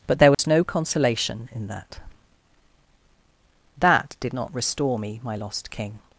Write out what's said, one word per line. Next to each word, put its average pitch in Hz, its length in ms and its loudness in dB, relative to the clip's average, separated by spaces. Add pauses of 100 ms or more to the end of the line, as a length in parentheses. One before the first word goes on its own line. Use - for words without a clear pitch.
But 131 120 0
there 143 120 10
was 139 160 2
no 160 160 4
consolation 123 880 -2
in 110 140 -8
that. 95 300 -12 (1800)
That 170 400 4
did 123 140 -6
not 127 200 -6
restore 127 460 -2
me 107 240 -8
my 117 120 -6
lost 104 360 -8
king. 107 300 -8 (200)